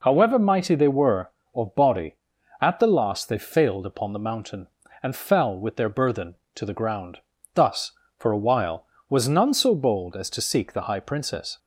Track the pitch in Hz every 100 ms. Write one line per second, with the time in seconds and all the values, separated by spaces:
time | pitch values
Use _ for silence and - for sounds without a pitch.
0 | 131 143 220 254 196 190 180 156 147 135
1 | 139 98 - _ _ 123 107 - 139 98
2 | 80 _ _ _ _ - 151 180 226 170
3 | 104 98 - 107 - 165 143 98 92 -
4 | 104 104 107 113 104 101 87 _ _ -
5 | 131 117 - 196 127 92 107 - 110 104
6 | 131 113 87 90 _ - 104 101 110 104
7 | 90 - _ _ - - 123 - - _
8 | _ _ 117 104 110 127 90 82 _ _
9 | _ 139 120 156 262 277 262 180 131 101
10 | 90 95 95 - - 131 - - 101 101
11 | - 143 139 85 - -